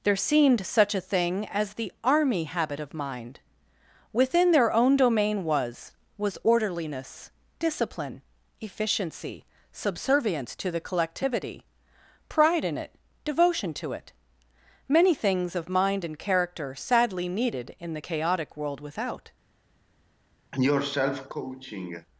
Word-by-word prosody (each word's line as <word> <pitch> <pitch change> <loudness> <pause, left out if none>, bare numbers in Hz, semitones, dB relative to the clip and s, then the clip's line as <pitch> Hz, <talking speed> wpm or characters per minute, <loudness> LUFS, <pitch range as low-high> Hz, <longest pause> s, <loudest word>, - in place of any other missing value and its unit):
There 205 -1 +4
seemed 255 0 +4
such 210 0 +4
a 185 -1 -3
thing 185 +2 0
as 205 0 -2
the 225 -4 -4
army 260 - +3
habit 155 -3 -3
of 150 -2 -8
mind. 135 -5 -7 0.7
Within 305 +10 +4
their 260 -8 +5
own 255 +5 +5
domain 210 -6 +3
was 140 -7 -2 0.3
was 205 -2 -3
orderliness, 170 - -1 0.3
discipline, 325 -2 -3 0.4
efficiency, 210 -4 -3 0.3
subservience 220 - -1
to 185 - -3
the 170 - -2
collectivity, 180 +10 -3 0.6
pride 315 +1 +4
in - - -2
it, - - -8 0.3
devotion 300 - +2
to - - -6
it - - -9 0.8
many 335 +5 +6
things 185 - 0
of 175 -1 -4
mind 195 +1 +1
and 155 -2 -6
character 180 -8 -1
sadly 195 - +1
needed 190 - -3
in 170 -1 -7
the 155 - -6
chaotic 160 +1 -2
world 145 -2 -5
without. 145 0 -7
195 Hz, 115 wpm, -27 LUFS, 165-240 Hz, 0.8 s, many